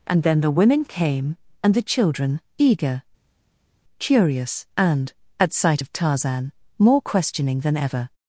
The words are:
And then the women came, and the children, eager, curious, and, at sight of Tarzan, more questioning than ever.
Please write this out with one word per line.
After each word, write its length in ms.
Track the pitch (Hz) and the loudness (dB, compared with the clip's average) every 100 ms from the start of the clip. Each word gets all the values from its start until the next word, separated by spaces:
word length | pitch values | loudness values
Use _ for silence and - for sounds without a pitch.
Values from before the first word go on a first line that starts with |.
| - | 0
And 160 | 175 | 0
then 180 | 160 156 | 2 2
the 100 | 151 | 2
women 340 | 147 214 294 | 2 4 2
came, 520 | 294 175 160 135 139 160 - - | -2 -4 -2 -2 -6 -8 -16 -2
and 100 | 202 | 0
the 80 | 208 | 0
children, 600 | - - 185 139 139 143 _ - | -2 0 0 0 -4 -4 _ 0
eager, 460 | 285 208 143 131 _ _ _ _ _ _ _ _ _ _ | 2 2 -2 -6 _ _ _ _ _ _ _ _ _ _
curious, 680 | - 269 165 131 127 - - - | 0 2 4 0 -6 -10 -8 -2
and, 360 | 185 143 131 _ - - | 0 0 -2 _ -20 -2
at 160 | 175 | -2
sight 280 | - 170 147 | 0 0 0
of 120 | 135 | -4
Tarzan, 600 | - 165 139 139 127 135 _ - - | -4 -2 -2 -4 -6 -8 _ -20 2
more 240 | 214 277 | 4 4
questioning 600 | - 196 160 - 139 131 | 0 -2 -2 -4 -2 -2
than 160 | 151 147 | -2 -2
ever. 320 | 139 127 123 _ | -2 -4 -8 _